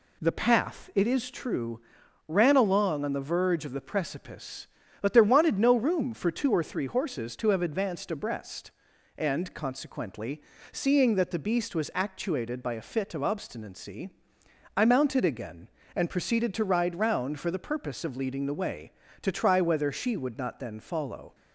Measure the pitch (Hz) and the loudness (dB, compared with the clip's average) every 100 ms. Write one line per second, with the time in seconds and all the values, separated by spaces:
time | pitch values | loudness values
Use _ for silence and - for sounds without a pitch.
0 | _ _ 160 - - 226 117 - - 202 | _ _ -2 0 2 2 2 -10 -4 0
1 | 208 262 - - 254 160 117 113 _ - | 2 2 -2 -8 -2 -2 -2 -6 _ -20
2 | _ _ - 170 247 285 208 190 202 147 | _ _ -2 4 6 6 4 4 2 0
3 | 143 139 139 175 185 170 151 135 - - | -2 -2 0 0 2 0 -2 -8 -4 -4
4 | - - - 101 - - - _ _ - | -4 -10 -12 -14 -14 -16 -18 _ _ -4
5 | 202 240 214 269 330 196 233 247 247 349 | 6 8 8 6 6 4 4 4 4 0
6 | 139 220 175 - 277 190 156 175 135 247 | -2 -2 -2 0 2 2 0 -4 -2 -2
7 | 302 - 117 - 220 190 170 151 196 175 | -2 -4 -6 -2 0 2 0 -2 -4 -6
8 | - 156 214 143 - - - _ _ _ | -6 -6 -4 -6 -8 -14 -16 _ _ _
9 | _ - 151 139 185 - 143 131 - - | _ -4 -2 0 -4 -6 -6 -6 -10 -8
10 | 107 - 113 147 - - - - 269 285 | -8 -6 -6 -6 -12 -20 -16 -4 2 4
11 | 254 196 180 165 170 233 - 160 151 180 | 4 4 0 -2 0 -2 0 -4 -2 -4
12 | 202 - - 143 113 123 123 113 - 226 | -4 -4 -2 -2 -2 -4 -4 -6 -4 -4
13 | 196 147 147 208 - 120 107 95 - 98 | -4 -2 -2 -4 -8 -12 -12 -12 -12 -10
14 | 185 _ _ _ _ _ - - 226 247 | -12 _ _ _ _ _ -8 0 4 6
15 | 285 269 190 117 98 87 90 _ - - | 4 4 2 0 -10 -12 -18 _ -8 -2
16 | 180 180 - 233 226 185 196 175 175 170 | 0 -2 0 0 0 -2 0 2 2 0
17 | 220 165 127 151 170 180 - 294 151 127 | 0 0 -2 -4 -4 -4 -4 -4 -4 -6
18 | 160 127 135 135 139 151 175 82 80 _ | -6 -4 -4 -2 -4 -2 -4 -6 -12 _
19 | - - - - 214 185 170 156 143 - | -20 -6 -4 2 4 4 4 2 0 -2
20 | 254 202 127 113 123 - 123 107 - 165 | -4 -2 -4 -4 -6 -6 -8 -8 -6 -4
21 | 139 87 76 _ _ | -4 -8 -12 _ _